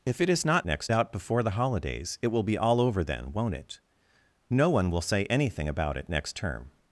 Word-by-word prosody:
If 125 -2 -2
it 175 0 +3
is 175 -2 +4
not 155 - +3
next 80 +8 -2
out 115 0 +2
before 115 +5 0
the 115 -1 -1
holidays, 110 -6 -2
it 120 - +2
will 115 -1 0
be 105 +1 0
all 120 +2 +4
over 120 -8 +2
then, 65 -3 -6
won't 110 +1 -2
it? - - -12 0.7
No 140 +7 +5
one 95 - +3
will 85 0 -1
say 100 +3 +1
anything 120 - 0
about 75 -1 -2
it 65 - -9
next - - -3
term." - - -7
110 Hz, 225 wpm, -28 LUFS, 85-120 Hz, 0.7 s, No